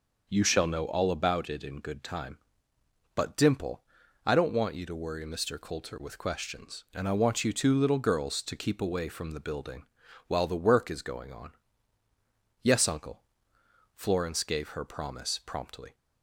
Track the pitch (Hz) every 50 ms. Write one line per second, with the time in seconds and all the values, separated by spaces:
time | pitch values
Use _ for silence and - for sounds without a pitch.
0 | _ _ _ _ _ _ - 101 101 - - 98 85 82 80 82 78 - - 90
1 | 95 92 90 78 90 90 87 87 80 - 90 73 69 71 67 71 - 76 76 71
2 | - - 90 82 69 65 - _ _ _ _ _ _ _ _ _ _ _ _ _
3 | _ _ _ - - - - - 143 151 135 - - 62 60 - _ _ _ _
4 | _ _ _ _ _ - 117 160 175 - - 113 113 98 - 87 87 85 85 80
5 | 82 80 78 78 78 78 82 80 - - 82 78 - - 85 80 - - - -
6 | 71 71 - - - 92 82 - - - - - - - - - - _ - -
7 | 95 98 101 101 113 117 110 - - 113 104 - - 135 135 135 139 139 143 135
8 | 123 113 90 78 71 69 - - - - - - - 104 98 - 101 87 87 90
9 | 82 76 - - 87 80 78 76 - 78 76 71 69 - 64 67 - _ _ _
10 | _ - - - _ _ 87 87 90 82 90 85 85 107 123 113 - - 82 67
11 | - - 62 62 64 65 67 55 64 - - _ _ _ _ _ _ _ _ _
12 | _ _ _ _ _ _ _ _ _ _ _ _ _ 117 127 120 - - 80 78
13 | - - - _ _ _ _ _ _ _ _ _ _ _ _ _ _ _ _ -
14 | - 104 95 90 85 82 82 - - - 82 76 73 - - 78 71 - - -
15 | 78 69 65 62 - - - - _ - - 78 65 - - - 60 - _ _
16 | _ _ _ _